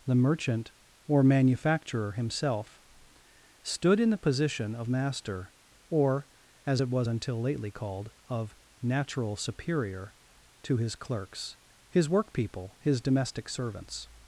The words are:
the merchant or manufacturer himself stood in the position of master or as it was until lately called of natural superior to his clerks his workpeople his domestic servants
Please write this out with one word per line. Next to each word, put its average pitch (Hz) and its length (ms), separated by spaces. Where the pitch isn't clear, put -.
the 127 80
merchant 123 560
or 147 140
manufacturer 131 920
himself 117 680
stood - 380
in 233 100
the 214 80
position 135 560
of 117 160
master 123 640
or 139 360
as 135 180
it 131 100
was 123 180
until 117 340
lately 120 300
called 101 400
of 113 280
natural 123 540
superior 101 800
to 135 140
his 113 180
clerks - 600
his 165 180
workpeople 113 720
his 135 220
domestic 131 460
servants - 600